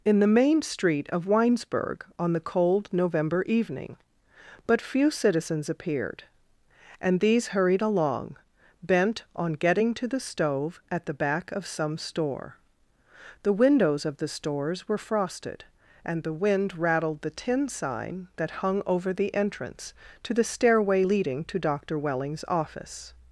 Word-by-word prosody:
In 210 -1 +5
the 205 - +6
main 270 +8 +6
street 155 - 0
of 175 +1 -3
Winesburg, 230 +3 +2
on 170 0 0
the 165 - +1
cold 180 +4 +1
November 175 -1 +1
evening, 225 0 -2 0.7
but 230 0 +4
few 280 +3 +2
citizens 165 - 0
appeared 160 -2 -4 0.8
and 185 -1 +2
these 225 +4 +4
hurried 190 +1 +3
along 160 - 0 0.5
bent 185 +5 +2
on 170 -2 -2
getting 185 +9 +3
to 245 +2 -4
the 265 +3 -2
stove 155 - -3
at 175 -2 -4
the 160 - -4
back 150 +3 -2
of 195 -4 -6
some 155 0 -4
store. 150 -7 -5 0.9
The 205 - +3
windows 205 - +5
of 150 -3 -4
the 155 - -4
stores 150 +4 -4
were 210 -1 -1
frosted 200 -7 -4 0.4
and 165 -1 -4
the 160 - -4
wind 195 0 0
rattled 160 -2 +1
the 155 - -5
tin 255 - -1
sign 165 - -6
that 160 -1 -5
hung 195 +1 0
over 185 +1 0
the 200 +2 -2
entrance 205 0 -4 0.3
to 240 - -3
the 235 0 +4
stairway 215 -4 +4
leading 185 -7 +1
to 195 - -4
Doctor 155 -1 -2
Welling's 145 +1 -4
office. 65 - -5
180 Hz, 150 wpm, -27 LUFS, 155-210 Hz, 0.9 s, the